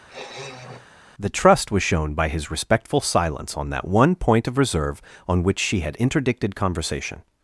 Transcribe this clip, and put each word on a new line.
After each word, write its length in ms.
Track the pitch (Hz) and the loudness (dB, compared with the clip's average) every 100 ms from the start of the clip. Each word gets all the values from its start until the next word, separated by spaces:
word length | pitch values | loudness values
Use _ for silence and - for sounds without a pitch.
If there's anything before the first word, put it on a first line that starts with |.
| - 143 135 131 135 127 123 120 - - - - | -20 -18 -16 -14 -16 -16 -18 -20 -20 -20 -20 -8
The 120 | 101 | -6
trust 400 | - - - - | 4 6 6 2
was 120 | 98 | 0
shown 300 | - 85 76 | 2 0 0
by 160 | 73 78 | 0 0
his 220 | 80 71 | -2 -4
respectful 500 | 80 - 110 - 147 | -8 0 0 2 -2
silence 560 | - - 85 64 - 73 | 0 0 0 -4 -8 -8
on 140 | 71 | -6
that 180 | 69 80 | -6 0
one 260 | 101 143 | 4 4
point 320 | 180 - 113 127 | 4 2 2 2
of 120 | 127 | 0
reserve 420 | 135 82 71 71 - - - | 0 0 -2 -6 -16 -14 0
on 160 | 90 | 2
which 160 | 87 95 | 2 0
she 220 | - 101 | -2 -2
had 160 | 76 | -2
interdicted 640 | 73 123 160 127 120 107 - | -2 0 2 0 -2 -4 0
conversation. 680 | 98 85 80 69 - - _ _ | -2 -2 -4 -6 -8 -14 _ _